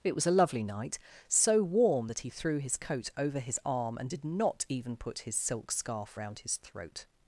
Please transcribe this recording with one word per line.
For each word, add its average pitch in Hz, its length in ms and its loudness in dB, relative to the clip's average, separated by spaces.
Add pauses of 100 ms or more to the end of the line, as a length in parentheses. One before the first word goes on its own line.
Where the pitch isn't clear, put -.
It 175 120 0
was 147 100 0
a 175 60 4
lovely 170 320 6
night, 104 340 -4 (300)
so 220 340 6
warm 175 460 4
that 113 160 -6
he 123 80 -6
threw 151 300 -2
his 135 180 -4
coat - 400 -4
over 139 240 -2
his 123 240 -6
arm 120 320 -2
and 123 120 -6
did 143 160 -6
not 175 460 0
even 123 260 -4
put - 260 -8
his 113 140 -6
silk - 360 -4
scarf 107 480 -6
round 107 240 -8
his - 160 -4
throat. - 500 -12 (220)